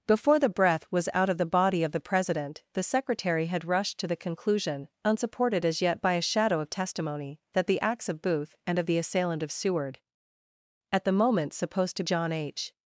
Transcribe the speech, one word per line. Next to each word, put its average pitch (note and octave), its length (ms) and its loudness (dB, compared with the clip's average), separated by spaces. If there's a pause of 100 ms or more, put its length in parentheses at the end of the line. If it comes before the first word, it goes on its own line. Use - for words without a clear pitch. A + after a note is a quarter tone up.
Before D4 320 4
the C#4 100 4
breath F3+ 420 2
was F3 220 0
out F#3+ 160 2
of F3+ 80 0
the E3+ 80 0
body F3+ 380 2
of D#3 80 -2
the E3 80 -2
President, D#3+ 640 -2 (100)
the F#3 100 -2
Secretary E3+ 640 0
had E3+ 200 -4
rushed F3+ 340 -2
to F#3 80 -4
the E3 80 0
conclusion, E3 720 -2 (160)
unsupported A3 580 0
as E3 180 0
yet F3 200 2
by F#3 120 2
a F3 80 0
shadow E3 380 2
of D3+ 120 -4
testimony, D3+ 680 -6 (140)
that F#3 140 2
the F#3+ 140 2
acts - 280 -2
of D#3 120 -6
Booth D#3 340 -2 (100)
and F3 140 0
of E3+ 80 -2
the E3+ 100 2
assailant E3 460 -2
of D3 80 -6
Seward D3 480 -4 (920)
(at F#3+ 140 0
the G3 60 2
moment G3 420 2
supposed F#3 440 -2
to F3+ 60 -4
John E3 300 -2
H. D3+ 400 -6 (180)